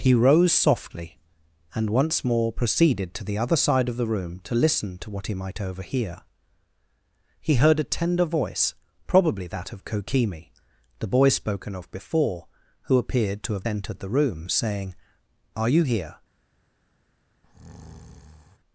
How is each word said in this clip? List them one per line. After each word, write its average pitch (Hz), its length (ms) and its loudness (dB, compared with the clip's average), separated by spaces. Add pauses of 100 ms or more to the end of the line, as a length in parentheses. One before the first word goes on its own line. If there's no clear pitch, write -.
He 127 140 6
rose 147 360 6
softly, - 680 0 (560)
and 110 120 0
once 135 380 0
more 117 260 0
proceeded 113 640 0
to - 100 -8
the 104 140 -4
other 123 180 0
side 131 320 2
of 120 100 -4
the 120 100 0
room 92 320 -4
to - 160 -6
listen 117 420 0
to 107 140 -10
what 101 160 -6
he 104 80 -2
might 95 260 -6
overhear. 92 640 -6 (1160)
He 139 220 2
heard 151 180 6
a 147 140 -4
tender 175 320 0
voice, 147 480 -2 (320)
probably 147 400 2
that 90 260 -8
of 101 140 -14
Kokimi, 104 640 -2 (480)
the 98 160 -4
boy 139 160 6
spoken 101 460 -2
of 90 160 -12
before, 104 560 -2 (380)
who 131 120 4
appeared 110 460 0
to 110 100 -4
have 95 120 -4
entered 107 320 -4
the 98 140 -6
room, 104 360 0
saying: 98 460 -2 (600)
"Are 113 120 -2
you 156 160 4
here?" 104 360 -2 (2500)